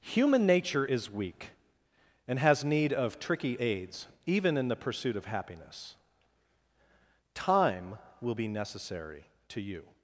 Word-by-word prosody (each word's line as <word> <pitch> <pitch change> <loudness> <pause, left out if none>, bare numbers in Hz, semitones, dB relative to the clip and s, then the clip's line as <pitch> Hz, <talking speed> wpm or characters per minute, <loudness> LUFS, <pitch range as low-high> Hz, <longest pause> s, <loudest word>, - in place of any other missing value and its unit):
Human 255 -2 +4
nature 180 -6 +4
is 125 -6 -1
weak, 100 -4 -8 0.8
and 125 +1 -2
has 150 0 +6
need 150 0 +2
of 120 -5 -1
tricky 140 -8 -2
aids, 95 -6 -3 0.2
even 180 -3 +3
in 130 -2 0
the 115 - -1
pursuit - - -3
of - - -7
happiness. - - -9 1.4
Time 105 - +2 0.2
will 120 -1 -2
be 115 -1 -4
necessary 100 -7 -8 0.2
to - - -7
you 100 -4 -10
125 Hz, 130 wpm, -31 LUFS, 100-160 Hz, 1.4 s, has